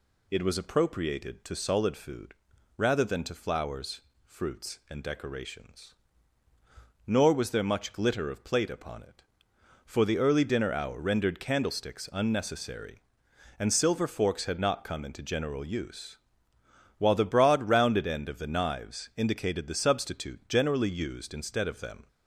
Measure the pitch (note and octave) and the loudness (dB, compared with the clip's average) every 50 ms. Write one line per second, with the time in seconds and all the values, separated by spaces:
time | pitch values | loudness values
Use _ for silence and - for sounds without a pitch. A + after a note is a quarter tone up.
0 | _ _ _ _ _ _ G2 F#2 F2+ F#2+ F2 F#2 F2+ - - D3 E3+ E3 - G2 | _ _ _ _ _ _ -2 0 0 0 0 -2 -6 0 2 2 2 2 0 -2
1 | E2+ D2+ C#2+ C2+ - B1+ A1+ - _ - E2 - - - F#2 G#2+ A2 G2 D2+ - | -2 -2 -2 -4 -6 -10 -12 -12 _ -10 -8 -6 -2 0 2 2 2 0 -2 -4
2 | - - C2+ A1+ G1+ - - _ _ _ _ _ _ _ _ - G#2+ A#2+ C#3 C#3 | -12 -12 -12 -12 -14 -16 -20 _ _ _ _ _ _ _ _ 0 2 2 4 2
3 | B2+ G#2 G2+ F2 E2 - F2+ - - F#2 E2 D#2+ D#2 C#2+ C#2 C2+ C2 - - - | 2 0 0 -2 -2 -6 -10 -8 -4 -2 -2 0 -2 -4 -6 -8 -10 -12 -12 -14
4 | _ _ _ _ _ _ - - F#2 D2+ B1 - - - - - _ _ D2+ D2 | _ _ _ _ _ _ -8 -6 -6 -6 -6 -8 -12 -14 -14 -14 _ _ -12 -8
5 | C#2 D2 D2 - - C#2 C2+ C2 B1+ - - - - - _ - - - _ _ | -8 -8 -8 -8 -8 -10 -10 -10 -10 -12 -14 -16 -20 -20 _ -20 -20 -20 _ _
6 | _ _ _ _ _ _ _ _ _ _ _ _ _ _ - - - _ _ _ | _ _ _ _ _ _ _ _ _ _ _ _ _ _ -20 -20 -20 _ _ _
7 | _ - G#2+ B2+ C#3+ D#3 D#3 C3+ A#2+ - - A2 G2 G2 G2+ G2+ - - - - | _ 2 4 6 6 6 6 4 0 0 0 0 2 2 0 -2 -2 -10 -6 0
8 | G#2 A#2+ A2+ A2 D#2+ C#2+ C2 - _ - B2 B2 A2 - - - - - A#2 A2+ | 0 0 0 0 -6 -6 -6 -10 _ -2 0 0 0 -2 -6 -12 -12 -16 -16 -16
9 | - - _ _ _ _ _ _ _ _ _ _ _ _ _ _ _ - - A#2+ | -18 -20 _ _ _ _ _ _ _ _ _ _ _ _ _ _ _ -2 2 4
10 | A2 G2+ A2+ F#2+ B2+ C#3 D3 D3+ D3 A#2 B2 A#2 A2 F#2+ B1+ D2 D2 B1+ B1 C2 | 4 4 4 4 4 4 4 4 4 2 2 2 2 2 0 -2 -4 -4 -6 -4
11 | D2+ F#2+ G#2 G#2+ G2+ F#2+ E2+ - - - C#3 C#3 B2+ F#2 - - - C2+ C2 - | 0 2 2 4 4 2 0 0 -4 -2 -2 0 0 -2 -4 -4 -10 -12 -12 -12
12 | - - - F#2+ G#2 A2+ A2 G#2 - - - - - - C2 A1+ G#1+ G1+ - - | -14 -8 -4 -2 0 0 0 -2 -2 -6 -10 -10 -10 -10 -10 -12 -12 -14 -18 -20
13 | _ _ _ _ _ _ _ _ - - - - G2+ G#2 - - - E3 F3 E3+ | _ _ _ _ _ _ _ _ -20 -20 -8 -2 0 2 2 4 4 2 2 2
14 | - - - - G#2+ G2 F#2+ - - - F2+ E2+ G2 G2+ - - - - E2 D#2 | -2 -4 0 2 2 2 2 0 -4 -4 -2 0 0 0 0 -2 -6 -8 -8 -6
15 | D2 C#2 C2 - D2 - E2+ D#2+ D#2+ D2 C#2+ C#2 D2 D#2 G#2+ A#2 D2+ - - - | -6 -10 -10 -12 -8 -4 -4 -4 -4 -4 -6 -8 -6 -6 -6 -6 -6 -8 -12 -16
16 | - - - _ _ _ _ _ _ _ _ _ _ _ _ - _ _ _ _ | -18 -18 -20 _ _ _ _ _ _ _ _ _ _ _ _ -20 _ _ _ _
17 | G2+ G#2+ G#2 G2+ G#2+ F#2+ A#2+ B2 C3 C#3+ D3 C#3 A#2+ G2+ A2+ A#2 A#2+ A#2+ A2+ G2 | 4 4 6 6 2 4 6 6 8 8 6 4 4 4 6 6 6 6 4 2
18 | D#2 E2+ D#2+ D2 D2 D2 C#2+ - D2+ D2 D#2+ F2 F2+ D#2+ C#2 B1 A1+ G#1 - - | 2 0 -4 -4 -4 -6 -8 -8 -6 -2 0 0 0 0 -2 -6 -8 -12 -12 -14
19 | - - _ - A2+ A2 G#2+ - - F#2 F2 E2+ D#2 D2 E2 - - C#3+ C#3+ B2 | -14 -12 _ -2 0 0 0 0 -2 -2 -2 -2 -4 -4 -6 0 2 2 2 2
20 | - - A2+ - - - B1 - _ _ - A#2+ C#3 D3 C#3+ C3+ A#2 G2+ F2+ F2 | -2 -8 -8 -8 -8 -12 -12 -12 _ _ 2 2 4 4 2 2 0 0 0 -2
21 | E2 C2+ B1 B1 - - - D2 D2 - - A#2 G2+ E2+ C#2+ - - A1+ G#1+ - | -4 -4 -4 -10 -12 -10 -10 -10 -10 -6 -4 -4 -4 -4 -4 -6 -10 -10 -10 -14
22 | - _ _ _ _ | -20 _ _ _ _